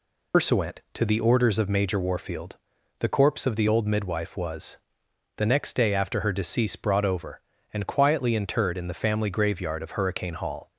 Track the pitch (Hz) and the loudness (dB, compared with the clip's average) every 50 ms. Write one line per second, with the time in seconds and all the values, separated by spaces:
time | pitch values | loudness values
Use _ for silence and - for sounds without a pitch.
0 | _ _ _ _ _ _ - 175 - - 127 101 82 82 - - _ _ _ - | _ _ _ _ _ _ 2 2 4 4 2 2 2 -2 -6 -14 _ _ _ -2
1 | 120 104 107 113 113 117 123 123 123 117 98 107 104 95 101 98 101 95 - 98 | 0 2 2 2 4 4 4 6 4 4 2 2 0 2 2 0 0 0 0 -2
2 | 90 92 90 87 - - 87 78 85 - - _ _ _ _ _ _ _ _ _ | 0 0 -2 -4 -4 -6 -8 -8 -8 -10 -14 _ _ _ _ _ _ _ _ _
3 | - 110 - - 139 147 - - - 131 110 104 104 107 110 113 107 107 107 104 | -4 -2 4 4 4 4 4 2 -2 0 2 2 2 2 2 2 2 0 0 0
4 | 101 92 85 82 85 - - 98 87 82 80 80 - - - _ _ _ _ _ | -2 -2 -4 -4 -4 -6 -6 -6 -4 -4 -4 -4 -6 -6 -6 _ _ _ _ _
5 | _ _ _ _ _ _ _ - 107 110 127 147 - - - - 117 107 101 98 | _ _ _ _ _ _ _ -2 0 0 0 0 0 -2 0 2 2 2 2 0
6 | 98 - - 104 90 107 92 98 92 - - 123 113 101 - - - 107 98 101 | 0 0 -2 -2 -2 0 0 0 -2 0 0 0 0 0 -2 -2 0 0 2 2
7 | 101 98 92 87 82 73 71 - _ _ _ _ _ _ - 104 95 - - - | 2 0 -2 -2 -6 -10 -14 -16 _ _ _ _ _ _ -6 -4 -4 -2 2 4
8 | 139 143 156 147 127 123 113 110 101 - - 120 107 92 85 90 87 87 85 - | 4 4 4 2 0 0 0 0 -2 -2 0 0 0 0 -2 -2 -4 -6 -4 -2
9 | - 110 107 107 110 104 90 107 104 104 101 90 90 80 78 80 82 - - - | -2 0 0 0 0 -2 0 0 0 0 0 -2 -4 -4 -4 -4 -6 -6 -4 -2
10 | 98 92 90 - - 90 82 - 92 78 71 73 - _ _ | -2 -2 -2 -4 -6 -6 -6 -6 -6 -8 -8 -10 -14 _ _